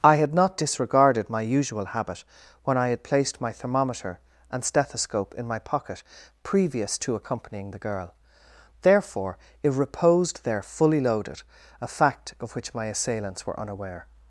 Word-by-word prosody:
I 150 Hz, 0 st, +11 dB
had 150 Hz, -1 st, +2 dB
not 185 Hz, +2 st, +4 dB
disregarded 135 Hz, -5 st, +4 dB
my 110 Hz, -1 st, -2 dB
usual 115 Hz, -3 st, 0 dB
habit -, -, -6 dB, 0.4 s
when 135 Hz, -1 st, +2 dB
I 125 Hz, 0 st, +3 dB
had 120 Hz, -1 st, -2 dB
placed 140 Hz, -2 st, +1 dB
my 120 Hz, -2 st, -3 dB
thermometer 125 Hz, -6 st, -3 dB, 0.3 s
and -, -, -4 dB
stethoscope 100 Hz, -1 st, 0 dB
in 120 Hz, -1 st, -7 dB
my 115 Hz, -1 st, -3 dB
pocket -, -, -5 dB, 0.4 s
previous 140 Hz, -, +1 dB
to 125 Hz, -, -2 dB
accompanying 105 Hz, -3 st, -8 dB
the 100 Hz, -, -13 dB
girl; 95 Hz, -4 st, -7 dB, 0.7 s
therefore 180 Hz, -, +4 dB, 0.2 s
it 150 Hz, -, +3 dB
reposed 170 Hz, +6 st, +3 dB
there 110 Hz, -4 st, -2 dB
fully 155 Hz, +8 st, +3 dB
loaded, 115 Hz, -6 st, -1 dB, 0.4 s
a -, -, -7 dB
fact -, -, +1 dB
of -, -, -10 dB
which -, -, -7 dB
my 110 Hz, -1 st, -5 dB
assailants 105 Hz, -2 st, -3 dB
were -, -, -6 dB
unaware. 100 Hz, -5 st, -9 dB
120 Hz, 155 wpm, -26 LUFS, 105-140 Hz, 0.7 s, I